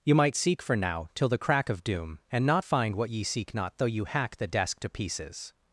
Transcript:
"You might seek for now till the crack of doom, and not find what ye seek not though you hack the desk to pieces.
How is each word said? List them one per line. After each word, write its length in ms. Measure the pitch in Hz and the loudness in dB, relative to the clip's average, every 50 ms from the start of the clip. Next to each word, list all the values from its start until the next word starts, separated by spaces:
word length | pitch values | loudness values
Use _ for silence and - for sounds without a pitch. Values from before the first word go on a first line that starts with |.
| _ | _
"You 120 | 147 147 | 6 6
might 200 | 156 147 147 - | 6 6 4 2
seek 260 | - - 175 180 - | 2 2 2 0 0
for 140 | - - 127 | 0 0 0
now 340 | 107 92 90 85 85 80 - _ | 2 2 0 -2 -2 -6 -8 _
till 160 | - 143 123 | 0 2 2
the 80 | 120 | 2
crack 320 | 117 - - 147 139 135 - | 0 2 2 2 2 2 0
of 140 | 110 87 - | -4 -2 -2
doom, 360 | - 98 85 82 80 78 - _ _ | -2 -2 -2 -2 -6 -10 -12 _ _
and 140 | - 120 127 | 0 2 4
not 200 | 139 156 185 | 4 4 2
find 320 | - - 156 135 117 110 98 | 2 2 2 2 2 0 0
what 160 | 98 117 117 | -2 -2 -2
ye 120 | 117 110 | -2 -4
seek 300 | 101 - - 120 101 - | -4 -2 -4 -4 -6 -4
not 240 | - 113 95 87 _ | -4 -4 -4 -4 _
though 80 | - 131 | -2 -2
you 200 | 120 113 107 101 | 0 0 -2 -4
hack 320 | - - 147 127 113 - | -2 -2 -2 -2 -4 -4
the 100 | - 110 | -6 -6
desk 320 | 90 - 107 95 - - _ | -2 0 0 0 0 -2 _
to 80 | - 107 | -6 -8
pieces. 640 | - - 107 85 - - 78 71 - - - - _ _ _ _ | -4 -4 -6 -4 -4 -8 -8 -10 -12 -14 -16 -16 _ _ _ _